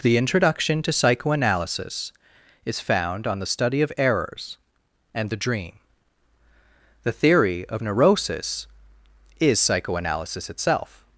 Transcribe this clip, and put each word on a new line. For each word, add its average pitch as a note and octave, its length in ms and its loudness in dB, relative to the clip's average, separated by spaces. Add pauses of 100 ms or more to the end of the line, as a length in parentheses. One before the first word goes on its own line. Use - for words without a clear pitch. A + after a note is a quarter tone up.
The A#2 160 4
introduction D#3 640 2
to D#3+ 100 -2
psychoanalysis B2 1200 0 (540)
is - 140 -4
found F#2 480 -2
on G2 100 -2
the F#2+ 80 -4
study C3 380 0
of D3 160 -2
errors A#2+ 580 -2 (560)
and A2 160 -4
the A2 80 -4
dream; G2+ 360 -4 (1300)
the A#2 80 0
theory A2 560 2
of A2+ 160 -6
neurosis A#2 880 2 (720)
is C#3 180 4
psychoanalysis F2 920 -2
itself. - 560 -4 (140)